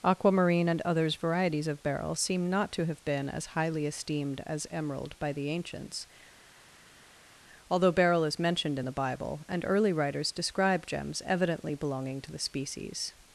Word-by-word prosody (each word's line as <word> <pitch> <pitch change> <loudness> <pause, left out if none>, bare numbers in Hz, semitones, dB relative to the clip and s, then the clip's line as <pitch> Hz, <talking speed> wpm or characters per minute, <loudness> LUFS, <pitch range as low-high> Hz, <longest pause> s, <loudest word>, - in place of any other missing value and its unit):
Aquamarine 180 -2 +5
and 165 -1 +2
others 160 -3 +2
varieties 165 -2 +1
of 145 -1 -4
Beryl 145 +1 -2
seem 180 +2 +1
not 200 +2 +1
to 170 - 0
have 165 -2 -5
been 140 -2 -1
as - - -6
highly 160 -2 -1
esteemed 145 -2 -3
as 155 -1 -4
emerald 150 -4 -5
by 150 -1 -2
the 140 0 -4
ancients, 170 +3 -6 1.6
although 180 0 +5
Beryl 175 -2 +6
is 150 +1 -1
mentioned 170 -5 +1
in 130 - -4
the 130 - -4
Bible, 135 +3 -4
and 180 -2 -3
early 200 +1 +4
writers 150 -1 0
describe 185 0 +2
gems 70 0 -4
evidently 175 -5 0
belonging 135 -2 -4
to 140 - -13
the - - -10
species. 135 0 -4
160 Hz, 160 wpm, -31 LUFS, 145-175 Hz, 1.6 s, Beryl